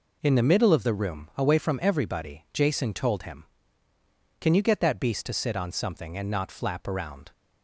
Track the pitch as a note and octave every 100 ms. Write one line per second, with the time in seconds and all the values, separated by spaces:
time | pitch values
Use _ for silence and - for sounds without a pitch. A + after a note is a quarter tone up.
0 | _ _ D3 C3 A#2+ G3 A3+ D3+ A#2 G2+
1 | G2 D2+ D2+ - C3+ D#3 - C3+ G3 E3
2 | G#2 F2 D#2+ D2 _ - D3 C#3+ A#2+ -
3 | B2+ G2+ - C#2 - _ _ _ _ _
4 | _ _ _ _ D#3+ F3 G#3 G#3 D#3+ G#2
5 | B2 G#2+ - - B2 G2+ F2+ - G2+ F2
6 | E2 F2+ G2+ G#2 F#2+ - A2 F2 - F#2+
7 | D#2+ C#2+ C#2 _ _ _